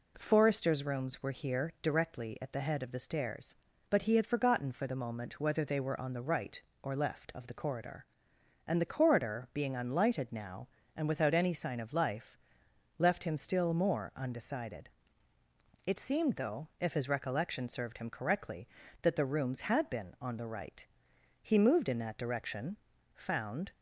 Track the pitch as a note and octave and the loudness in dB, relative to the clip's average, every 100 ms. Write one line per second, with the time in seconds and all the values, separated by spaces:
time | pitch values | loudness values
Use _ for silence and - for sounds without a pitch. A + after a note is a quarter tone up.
0 | _ - - G#3+ A3 G#3+ E3 D3 C#3+ C3+ | _ -18 4 6 8 6 2 2 0 -2
1 | C3 - C3+ C3 C#3 B2+ D#3+ _ D#3+ D3+ | -4 -4 -6 -4 -2 -2 -2 _ 0 2
2 | E3 - A2+ - C3 C#3 C#3 D3 B2+ B2+ | 0 -4 -8 -8 -6 -4 -2 -2 -4 -6
3 | - D#3 A#2+ - - - _ _ _ G#3 | -4 -2 -4 -6 -10 -14 _ _ _ 2
4 | G#3 A3 A3 A#3 B3 A#3+ C#3 - C3 C3 | 4 4 4 2 4 4 0 -4 -4 -2
5 | A#2+ A#2 A#2+ - D3+ D3+ D3 C#3 C3 - | -4 -4 -8 -2 0 0 0 -2 -2 -4
6 | C3 B2 C3 D3+ G2 - _ _ C#3 C3+ | -4 -6 -2 -2 -2 -10 _ _ -6 -2
7 | C#3+ - - - A#2+ - D3+ B2 - - | -2 -4 -12 -14 -12 -4 -4 -4 -8 -14
8 | - _ _ _ _ _ - E3+ E3+ - | -18 _ _ _ _ _ -2 0 0 4
9 | D#4+ G#3+ A#2 A2 B2+ D3 C#3 C3 B2 C#3+ | 6 6 2 -6 -6 -4 -2 -2 -2 2
10 | A3+ A#3 B2+ A2 G2+ F#2 B2 _ _ - | 2 2 -4 -6 -8 -10 -14 _ _ -4
11 | D3+ D#3 D3+ E3 F3+ E3 D3 A#2+ A2+ D#3 | -2 2 4 4 2 0 -2 -4 -2 0
12 | C#3+ G#2+ - - _ _ _ _ _ - | 0 -2 -10 -20 _ _ _ _ _ 2
13 | F3 F3+ F3 D#3 - F#3 F3 E3 G3 A#2+ | 2 2 -2 -2 0 2 2 2 2 0
14 | F#2+ - B2+ A#2 - C3 A#2 E2+ - _ | -4 -6 -6 -4 -4 -6 -6 -10 -16 _
15 | _ _ _ _ _ _ _ _ - F#3+ | _ _ _ _ _ _ _ _ -4 -2
16 | - C#4+ D#4+ - A#2+ A2 D#3 _ F3 D#3 | 0 2 2 0 -2 -4 -10 _ 0 0
17 | B2+ C#3 C3+ C3+ F3 - B2 - A#2+ - | 0 0 0 -2 -2 -4 -4 -4 -6 -6
18 | A2+ - C3 G3+ - F2 G#2+ - - - | -8 -4 -2 -2 -2 -10 -12 -18 -20 0
19 | E3+ D#3+ C3+ D3+ B2+ C3 - B3 D4+ A#2 | 2 2 0 0 0 -2 0 0 2 -4
20 | F#2 - B2+ A2+ A#2 A2 E2+ - - _ | -6 -8 -8 -6 -6 -6 -8 -10 -14 _
21 | _ _ _ _ - G#3+ G#3+ E4 F#3+ A#2+ | _ _ _ _ 4 8 8 6 2 0
22 | A2+ - A#2+ A#2 - G#2 C3+ G#3 _ _ | -4 -6 -4 -4 -4 -6 -6 -8 _ _
23 | _ - - D#3 G#2+ A#2+ G3 _ | _ -12 -4 -2 -2 -6 -6 _